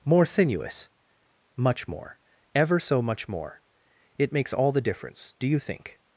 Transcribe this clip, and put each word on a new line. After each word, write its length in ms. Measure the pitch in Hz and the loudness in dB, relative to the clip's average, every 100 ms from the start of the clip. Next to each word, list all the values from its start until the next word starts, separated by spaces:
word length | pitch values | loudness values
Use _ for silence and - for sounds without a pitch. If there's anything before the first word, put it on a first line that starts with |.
"More 220 | 143 175 | 4 4
sinuous." 640 | 165 - 165 90 - - - _ _ _ _ _ _ | 6 4 2 0 -4 -8 -12 _ _ _ _ _ _
"Much 320 | - 127 123 - | 0 0 0 -6
more." 320 | 82 - - _ _ _ | -12 -14 -20 _ _ _
"Ever 240 | 139 156 175 | 0 2 2
so 260 | - 131 | 2 0
much 240 | 117 113 - | 0 -4 -6
more." 340 | 90 76 - _ _ _ _ _ - | -8 -8 -14 _ _ _ _ _ -4
"It 160 | 139 | -2
makes 200 | 143 127 | 0 -2
all 180 | 95 135 | 0 2
the 100 | 135 | 2
difference, 540 | 117 92 62 - - _ | -2 -6 -10 -16 -20 _
do 80 | 127 | -2
you 120 | 147 | -2
think?" 420 | - - - _ _ | -2 -12 -14 _ _